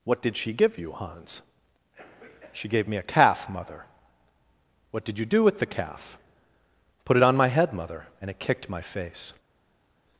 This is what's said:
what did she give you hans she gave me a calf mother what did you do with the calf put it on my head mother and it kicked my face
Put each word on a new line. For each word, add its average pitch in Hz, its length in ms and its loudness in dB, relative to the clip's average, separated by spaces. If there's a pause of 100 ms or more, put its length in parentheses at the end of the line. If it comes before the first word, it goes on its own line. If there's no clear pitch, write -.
what 120 180 0
did 113 160 -2
she 113 160 -6
give 214 260 2
you 80 140 -10
hans 82 500 -14 (1080)
she - 160 -12
gave 107 200 0
me 107 100 -4
a 92 60 -6
calf 127 440 4
mother 87 380 -12 (1040)
what 110 160 -8
did 104 140 -6
you 110 60 -2
do 208 180 2
with 214 160 4
the - 80 -2
calf - 500 -10 (880)
put 127 120 4
it 123 60 6
on 127 140 6
my 135 120 4
head 147 260 2
mother 82 340 -10 (140)
and 98 80 -10
it - 100 -14
kicked - 300 -4
my 90 100 -6
face - 540 -10 (840)